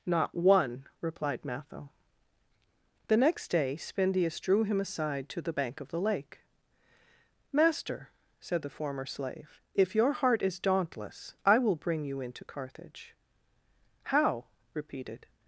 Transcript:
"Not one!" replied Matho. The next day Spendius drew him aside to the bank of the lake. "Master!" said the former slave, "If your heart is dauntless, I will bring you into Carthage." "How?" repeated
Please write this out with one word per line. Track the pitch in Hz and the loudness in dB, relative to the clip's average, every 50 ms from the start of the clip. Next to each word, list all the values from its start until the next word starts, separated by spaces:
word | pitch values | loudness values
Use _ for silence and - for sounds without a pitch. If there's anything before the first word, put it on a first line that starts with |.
| _ | _
"Not | 180 175 165 151 - - | 0 2 2 0 0 -2
one!" | 170 170 190 196 185 147 123 120 135 135 - _ _ | 4 6 6 6 6 6 2 -4 -8 -12 -16 _ _
replied | - 165 160 - 151 147 131 - - | -6 -6 -4 -2 -2 -2 -2 -4 -4
Matho. | 139 123 135 143 _ 139 143 147 139 _ _ _ _ _ _ _ _ _ _ _ _ _ _ _ _ _ _ _ _ _ _ _ | -6 -6 -6 -8 _ -12 -12 -12 -14 _ _ _ _ _ _ _ _ _ _ _ _ _ _ _ _ _ _ _ _ _ _ _
The | - 220 | 2 4
next | 226 254 311 330 - - - | 6 6 4 2 0 -4 0
day | - 165 143 131 135 | 0 2 2 0 -2
Spendius | 165 - - - - 190 190 185 185 175 165 160 | -6 -8 -8 -2 0 0 2 4 2 0 0 -2
drew | - - - 190 214 220 | -4 0 2 2 2 2
him | 196 214 196 | 0 0 -2
aside | 196 - - - 156 151 143 139 135 | -2 -4 -4 -4 -4 -2 -2 -4 -6
to | _ - 175 | _ -8 -6
the | 147 170 | -4 -2
bank | 151 147 135 120 127 - | -2 -2 -2 -2 -4 -8
of | 139 - | -10 -6
the | - 170 | -4 -2
lake. | 190 214 208 139 143 _ - _ _ _ _ _ _ _ _ _ _ _ _ _ _ _ _ _ _ _ _ _ _ _ | -2 0 -2 -2 -6 _ -20 _ _ _ _ _ _ _ _ _ _ _ _ _ _ _ _ _ _ _ _ _ _ _
"Master!" | - 285 320 330 302 - - - 127 - 139 - _ _ _ _ _ _ | 2 4 4 4 2 0 -6 -6 -8 -8 -8 -18 _ _ _ _ _ _
said | - - 180 165 | -6 -4 -4 -2
the | 147 143 | -2 -6
former | - - 156 143 139 139 135 | -6 -4 -4 -4 -4 -4 -6
slave, | - - - 139 131 - - 151 - - _ _ _ _ | -6 -6 -6 -6 -6 -6 -10 -16 -18 -20 _ _ _ _
"If | - 190 185 - | 2 2 4 4
your | 214 226 277 269 | 2 2 2 2
heart | - - 254 240 220 | 2 2 2 2 4
is | - 190 180 | 2 -2 -2
dauntless, | - - 196 190 190 180 - - 117 104 92 - - - - - _ _ | 0 0 2 2 2 0 -2 -6 -8 -10 -10 -10 -14 -18 -18 -20 _ _
I | 196 214 262 | 4 4 6
will | 247 226 175 | 4 2 0
bring | 147 - 175 165 156 151 | 0 -2 -2 -2 -2 -2
you | 139 139 135 | -4 -4 -4
into | 131 123 123 - - | -6 -6 -8 -12 -16
Carthage." | - - 143 131 131 _ - - 156 - - - - _ _ _ _ _ _ _ _ _ _ _ _ _ _ _ _ _ _ _ | -12 -10 -10 -10 -10 _ -16 -16 -16 -16 -18 -20 -20 _ _ _ _ _ _ _ _ _ _ _ _ _ _ _ _ _ _ _
"How?" | - 262 294 302 208 131 117 - _ _ _ _ _ _ | 0 0 2 2 2 0 -2 -8 _ _ _ _ _ _
repeated | 156 139 - - 135 127 - 117 123 - _ _ _ _ | -8 -8 -6 -10 -8 -8 -8 -10 -12 -14 _ _ _ _